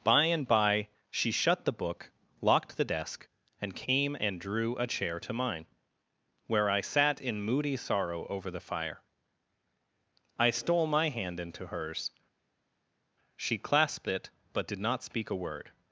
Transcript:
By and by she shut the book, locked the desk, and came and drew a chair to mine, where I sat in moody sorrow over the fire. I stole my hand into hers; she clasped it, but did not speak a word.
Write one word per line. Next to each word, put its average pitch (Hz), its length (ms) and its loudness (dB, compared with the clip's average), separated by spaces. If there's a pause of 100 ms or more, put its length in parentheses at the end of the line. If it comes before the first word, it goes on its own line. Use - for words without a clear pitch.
By 131 220 6
and 160 220 2
by 107 420 4 (200)
she - 220 0
shut - 340 2
the 147 60 4
book, 87 400 -4 (300)
locked 117 360 4
the 147 80 2
desk, 82 440 -4 (340)
and 101 140 -4
came 143 440 0
and 101 200 -2
drew 113 380 -2
a 120 100 0
chair 85 320 -2
to - 140 -8
mine, 113 320 -4 (840)
where 107 220 2
I 101 120 2
sat 143 380 0
in 110 220 -4
moody 139 340 0
sorrow 90 520 -2
over 95 220 -4
the 87 120 -6
fire. 82 400 -6 (1400)
I 120 140 6
stole 170 360 0
my 156 220 2
hand 92 300 -4
into 85 280 -8
hers; 80 440 -6 (1200)
she - 220 -2
clasped - 500 0
it, 95 220 -4 (240)
but 98 140 -2
did 95 120 -6
not 117 240 -2
speak - 260 -6
a 98 60 -2
word. 78 360 -8 (200)